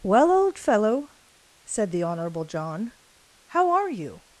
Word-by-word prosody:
"Well, 235 - +6
old 380 -1 +4
fellow," 240 +3 +1 0.5
said 210 -6 -3
the 175 -1 -2
Honourable 170 -1 -5
John, 160 +8 -7 0.5
"how 355 +1 +2
are 380 +3 +2
you?" - - -10
220 Hz, 135 wpm, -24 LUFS, -, 0.5 s, Well